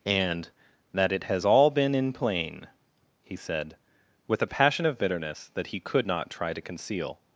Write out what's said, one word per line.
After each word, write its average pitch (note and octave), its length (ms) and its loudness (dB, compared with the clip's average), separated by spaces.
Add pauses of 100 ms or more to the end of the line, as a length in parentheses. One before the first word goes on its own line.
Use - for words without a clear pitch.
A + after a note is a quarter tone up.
And F#2 440 0 (440)
that F#2+ 180 2
it F#2+ 140 -2
has F#2 200 0
all B2+ 240 8
been C#3 260 2
in C3 180 0
plain," E2+ 540 -2 (560)
he F#2+ 120 -8
said, D2+ 400 -6 (520)
with A2 140 0
a A#2 60 0
passion C#3+ 380 2
of C#3 120 0
bitterness E2 560 -4
that F2+ 140 -6
he G2 120 -8
could A#2+ 280 0
not F2+ 260 -2
try E2 220 -4
to - 80 -6
conceal. E2+ 600 -6 (140)